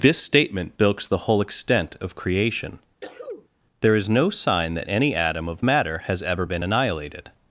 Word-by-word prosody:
This 140 +5 +7
statement 100 - +2
bilks 100 -1 +2
the - - -3
whole 105 -2 +4
extent 100 0 -1
of - - -9
creation. 105 +5 -2 1.0
There 110 -1 +5
is 105 -2 -2
no 125 - +3
sign 85 - 0
that 85 - -6
any 135 +8 +1
atom 80 0 -1
of 85 - -6
matter 80 0 +1
has 95 -1 -2
ever 90 0 -2
been 85 -1 -4
annihilated. 95 - -2
100 Hz, 170 wpm, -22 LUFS, 85-110 Hz, 1.0 s, This